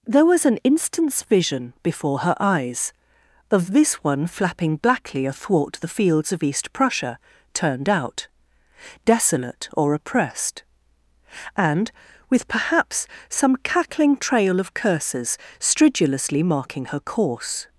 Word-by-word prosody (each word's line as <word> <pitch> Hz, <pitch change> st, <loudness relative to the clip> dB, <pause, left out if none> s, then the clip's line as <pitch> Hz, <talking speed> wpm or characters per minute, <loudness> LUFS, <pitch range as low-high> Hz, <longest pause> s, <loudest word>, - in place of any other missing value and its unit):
There 285 Hz, +7 st, +6 dB
was 340 Hz, -3 st, +5 dB
an 235 Hz, -6 st, +3 dB
instant's 310 Hz, +2 st, +2 dB
vision 140 Hz, -, 0 dB
before 145 Hz, -4 st, -2 dB
her 175 Hz, 0 st, +1 dB
eyes 150 Hz, -12 st, 0 dB, 0.6 s
of 190 Hz, -2 st, +2 dB
this 300 Hz, +4 st, +5 dB
one 145 Hz, +2 st, -2 dB
flapping 175 Hz, -4 st, -2 dB
blackly 150 Hz, -, 0 dB
athwart 145 Hz, +3 st, -1 dB
the 165 Hz, -, -5 dB
fields 170 Hz, -6 st, +1 dB
of 180 Hz, -3 st, -3 dB
East 140 Hz, -3 st, -2 dB
Prussia, 265 Hz, -2 st, -1 dB, 0.3 s
turned 140 Hz, +1 st, -1 dB
out, 205 Hz, -, -1 dB, 0.8 s
desolate 225 Hz, -, +2 dB
or 150 Hz, -1 st, +2 dB
oppressed, 150 Hz, 0 st, -2 dB, 0.9 s
and 165 Hz, +8 st, 0 dB, 0.4 s
with 250 Hz, -2 st, +2 dB
perhaps 275 Hz, +9 st, 0 dB, 0.2 s
some 265 Hz, -2 st, +2 dB
cackling 305 Hz, -2 st, +2 dB
trail 200 Hz, -8 st, +2 dB
of 190 Hz, -2 st, -4 dB
curses 150 Hz, -, -1 dB, 0.2 s
stridulously 155 Hz, -, +3 dB
marking 140 Hz, -5 st, -3 dB
her 145 Hz, +4 st, -6 dB
course. 160 Hz, -, -3 dB
180 Hz, 120 wpm, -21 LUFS, 145-245 Hz, 0.9 s, There